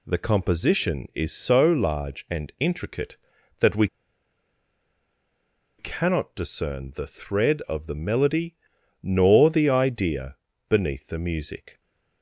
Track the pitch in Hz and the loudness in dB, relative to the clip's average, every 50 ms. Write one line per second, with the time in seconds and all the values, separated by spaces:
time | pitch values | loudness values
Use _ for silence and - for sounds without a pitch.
0 | _ 92 90 87 - - 110 98 - - 87 80 101 143 196 - - 101 78 67 | _ -4 -4 -4 0 0 0 2 2 0 0 2 2 0 0 0 -2 -4 -4 -4
1 | 58 - _ - 82 82 - - - - 123 127 147 170 175 139 101 80 76 73 | -8 -10 _ -4 -4 -2 -2 -2 0 2 4 4 4 4 2 2 0 0 -2 -2
2 | 71 71 69 - - _ 87 78 73 - _ _ 143 175 175 - - - - - | -6 -8 -10 -12 -10 _ -6 -6 -6 -8 _ _ -4 -4 -4 -4 -8 -10 -8 -10
3 | - - - _ _ _ _ _ _ _ _ _ - 107 - 104 110 101 _ _ | -10 -10 -12 _ _ _ _ _ _ _ _ _ 0 2 4 2 0 0 _ _
4 | _ _ _ _ _ _ _ _ _ _ _ _ _ _ _ _ _ _ _ _ | _ _ _ _ _ _ _ _ _ _ _ _ _ _ _ _ _ _ _ _
5 | _ _ _ _ _ _ _ _ _ _ _ _ _ _ _ _ - - - - | _ _ _ _ _ _ _ _ _ _ _ _ _ _ _ _ -14 -12 -6 -2
6 | 165 180 185 151 - _ _ - 85 - - - 85 73 69 67 67 67 - - | 0 0 0 0 -2 _ _ -6 -6 -6 -4 -4 -4 -4 -4 -6 -10 -10 -8 -10
7 | 73 - - - - - 101 101 110 139 156 147 - - 78 78 78 80 73 73 | -10 -10 -12 -20 -8 -2 0 2 2 2 0 -2 -4 -6 -6 -6 -6 -8 -8 -6
8 | 80 95 113 127 143 143 151 165 170 165 _ _ _ _ _ _ _ _ _ _ | -4 -2 0 2 2 2 0 -2 -4 -6 _ _ _ _ _ _ _ _ _ _
9 | - 95 92 92 92 95 104 117 147 160 156 156 151 143 131 127 131 135 120 - | -4 -2 2 4 6 8 8 8 8 6 4 2 2 4 2 2 0 0 0 0
10 | 98 85 76 67 65 67 - _ _ _ _ _ _ _ 107 107 92 76 69 67 | -2 -2 -2 -4 -8 -10 -14 _ _ _ _ _ _ _ 0 0 2 -2 -4 -6
11 | - - 82 82 85 87 82 80 73 - - - _ - - _ _ _ _ _ | -8 -8 -6 -4 -4 -2 -4 -4 -4 -8 -12 -14 _ -20 -20 _ _ _ _ _
12 | _ _ _ _ | _ _ _ _